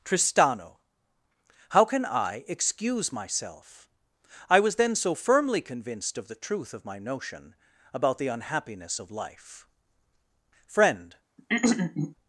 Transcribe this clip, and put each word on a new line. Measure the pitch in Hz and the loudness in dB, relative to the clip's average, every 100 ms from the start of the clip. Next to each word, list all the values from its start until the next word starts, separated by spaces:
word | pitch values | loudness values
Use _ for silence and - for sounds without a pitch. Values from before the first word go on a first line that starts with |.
Tristano. | - 180 - - 147 113 85 _ _ _ _ _ _ _ _ _ _ | 0 0 2 4 4 4 -10 _ _ _ _ _ _ _ _ _ _
How | 180 | 4
can | 220 262 | 6 2
I | 247 123 95 107 - | 0 -2 -2 -4 -8
excuse | 175 - - 226 247 180 | -4 -4 -2 -4 -2 -4
myself? | 117 95 - 101 76 - - _ _ _ _ _ - - | -6 -6 -6 -6 -14 -20 -20 _ _ _ _ _ -20 4
I | 190 | 6
was | 214 | 6
then | 202 233 | 2 0
so | 220 190 | 2 -2
firmly | 156 - 269 285 202 | -2 2 2 2 -4
convinced | - 123 113 110 - - | -4 -10 -8 -8 -6 -8
of | 107 | -10
the | |
truth | 113 - 208 123 | -14 -6 -6 -6
of | 113 | -12
my | 104 101 | -12 -10
notion | 104 135 - 80 71 _ _ _ _ | -8 -8 -8 -14 -18 _ _ _ _
about | 127 135 127 | 0 0 0
the | 135 | -4
unhappiness | 117 - 151 123 98 85 - | -4 -4 -6 -6 -14 -10 -10
of | 92 | -8
life. | 107 85 - - - _ _ _ _ _ _ _ _ _ _ _ | -10 -10 -12 -20 -20 _ _ _ _ _ _ _ _ _ _ _
Friend. | - 202 104 85 - _ - _ 233 240 233 170 156 151 - | 4 4 4 -12 -20 _ -20 _ 2 2 2 -2 -4 -6 -8